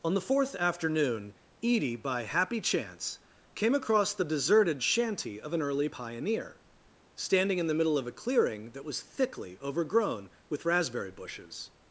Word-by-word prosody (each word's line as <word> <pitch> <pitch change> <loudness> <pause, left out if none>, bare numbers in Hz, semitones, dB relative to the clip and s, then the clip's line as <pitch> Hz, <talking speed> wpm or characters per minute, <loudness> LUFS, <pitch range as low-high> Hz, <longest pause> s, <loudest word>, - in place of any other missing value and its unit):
On 165 +3 +1
the 195 - +2
fourth 270 +6 +1
afternoon, 155 - 0 0.3
Edie, 225 - +2
by 120 0 -3
happy 185 - +1
chance, - - -1 0.3
came 230 +6 +3
across 215 -7 +3
the 185 - 0
deserted 155 - +4
shanty 210 - +1
of 150 - -9
an 165 -2 0
early 145 +1 0
pioneer, 125 - -5 0.5
standing 190 0 +2
in 170 - 0
the 160 - +1
middle 160 -1 +3
of 130 -3 -2
a 120 - -6
clearing 115 - 0
that 135 - -11
was 150 - -4
thickly 245 - -4
overgrown 150 - 0 0.2
with 150 +2 -4
raspberry 160 - +1
bushes. 95 - -11
160 Hz, 155 wpm, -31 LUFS, 125-205 Hz, 0.5 s, deserted